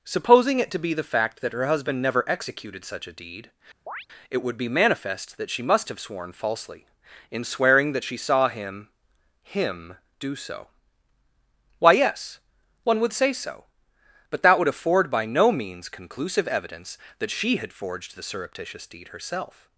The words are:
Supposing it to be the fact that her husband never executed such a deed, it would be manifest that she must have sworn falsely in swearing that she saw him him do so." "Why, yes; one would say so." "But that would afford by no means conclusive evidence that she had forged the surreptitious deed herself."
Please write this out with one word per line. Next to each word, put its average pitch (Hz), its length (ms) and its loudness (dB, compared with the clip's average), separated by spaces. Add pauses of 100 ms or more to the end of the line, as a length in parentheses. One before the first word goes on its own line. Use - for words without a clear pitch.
Supposing 247 560 6
it 175 120 -2
to 180 80 -2
be 165 160 -2
the 151 80 -2
fact - 380 0
that 117 120 -4
her 127 140 -2
husband 139 340 0
never 127 260 2
executed 107 560 -6
such - 240 -10
a 90 60 -16
deed, 87 380 -16 (800)
it 127 100 0
would 120 160 -4
be 120 120 -4
manifest 135 680 -2
that 110 140 -8
she - 120 -6
must 165 260 2
have 110 100 -10
sworn 90 340 -10
falsely - 540 -6 (440)
in 117 120 -6
swearing 135 500 4
that 131 120 -4
she 123 120 -8
saw 131 320 2
him 101 400 -10 (540)
him 90 540 -6 (240)
do 139 160 -6
so." - 320 -12 (1080)
"Why, 165 120 10
yes; - 480 2 (460)
one 220 160 4
would 226 140 0
say 269 180 2
so." - 320 -10 (640)
"But 147 120 -4
that 180 160 8
would 165 100 2
afford 170 400 2
by 120 160 0
no 156 280 4
means 95 360 -6
conclusive 156 600 -4
evidence 87 500 -6 (220)
that 110 100 -4
she 127 280 -2
had 107 140 -8
forged 90 440 -8
the 92 80 -14
surreptitious - 640 -12
deed 87 220 -20
herself." - 680 -10